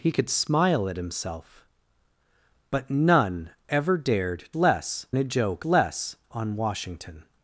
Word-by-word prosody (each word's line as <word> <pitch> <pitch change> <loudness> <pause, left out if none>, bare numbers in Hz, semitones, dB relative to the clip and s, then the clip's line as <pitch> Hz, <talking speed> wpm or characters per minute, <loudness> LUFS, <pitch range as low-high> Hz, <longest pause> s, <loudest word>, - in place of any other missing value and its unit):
He 165 - +2
could 135 -6 -1
smile 155 - +3
at 90 - -5
himself; 85 -2 -8 1.1
but 135 -1 -3
none 140 - +3 0.2
ever 150 +6 +2
dared 95 - -2
less - - +1
a 135 - +2
joke 115 -9 -2
less - - +1 0.2
on 110 -2 -5
Washington. 90 -6 -6
110 Hz, 120 wpm, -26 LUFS, 90-145 Hz, 1.1 s, smile